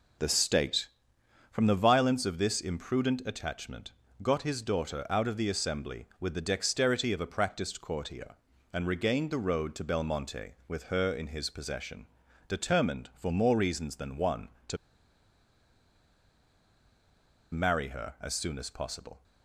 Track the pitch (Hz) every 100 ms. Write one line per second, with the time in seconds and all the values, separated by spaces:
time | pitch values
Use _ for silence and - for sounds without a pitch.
0 | _ _ 78 - - 87 71 - - _
1 | _ _ _ _ _ - 110 98 113 127
2 | 127 127 98 85 101 - 87 85 - 127
3 | 127 127 - - 80 - - 60 - _
4 | _ - 101 143 147 131 113 95 76 73
5 | - 101 113 107 104 95 85 73 69 60
6 | - _ 90 82 82 95 - - 127 123
7 | 127 92 85 - 98 - 92 - - 78
8 | 73 - - - _ _ _ 87 87 90
9 | 110 127 156 147 95 82 78 - 80 82
10 | 80 76 69 64 50 - - 82 - 92
11 | 95 82 76 76 71 - 73 65 - -
12 | - _ _ - _ 95 - 175 110 67
13 | 62 - 92 87 117 117 95 82 78 -
14 | 69 67 90 62 50 _ - - _ _
15 | _ _ _ _ _ _ _ _ _ _
16 | _ _ _ _ _ _ _ _ _ _
17 | _ _ _ _ _ 82 90 85 67 65
18 | 53 - - - 85 71 - - 67 -
19 | - - _ _